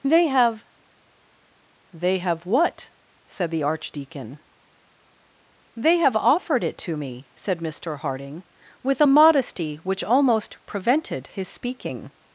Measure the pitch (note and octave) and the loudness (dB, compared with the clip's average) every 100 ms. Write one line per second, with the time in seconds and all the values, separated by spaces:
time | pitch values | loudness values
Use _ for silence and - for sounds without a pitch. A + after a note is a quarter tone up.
0 | C#4 E4 E4 C4 A#3+ A3 _ _ _ _ | 2 2 4 4 2 0 _ _ _ _
1 | _ _ _ _ _ _ _ _ _ D#3+ | _ _ _ _ _ _ _ _ _ -4
2 | F3+ F#3 F3+ E3 F3 A#3 E4+ - - _ | 0 0 -2 -4 0 2 2 -2 -20 _
3 | _ _ _ - E3+ D#3+ C#3+ D#3 - D3 | _ _ _ -4 -2 0 0 -2 -6 -10
4 | C#3 C#3+ A2+ C#3+ _ _ _ _ _ _ | -10 -10 -10 -12 _ _ _ _ _ _
5 | _ _ _ _ _ _ _ - C#4 F4 | _ _ _ _ _ _ _ -2 2 4
6 | D#4 A3 A3 E4 - C4 F3 - - D3+ | 2 4 2 2 0 0 0 -4 -6 -6
7 | C#3+ B2 - - - E3+ E3 D3+ E3+ C#3+ | -6 -10 -14 -10 -4 -2 -4 -6 -8 -6
8 | D3+ C3+ C#3 D#3 - _ - _ C4 C4+ | -4 -6 -8 -12 -14 _ -20 _ -4 2
9 | C#4+ C#4 D#4 D4+ B3 - D#3 D3+ F3+ F#3+ | 4 8 8 6 0 -6 -6 -4 -4 -4
10 | F#3+ C4 C4+ A3 - - - G3+ F#3 D4 | 2 2 4 2 -2 -16 -8 -4 0 0
11 | - C#3 C3 - F#3 - A#3+ B3+ D#3 B2+ | 0 -8 -6 -8 -8 -6 -8 -6 -8 -8
12 | G2+ _ _ | -10 _ _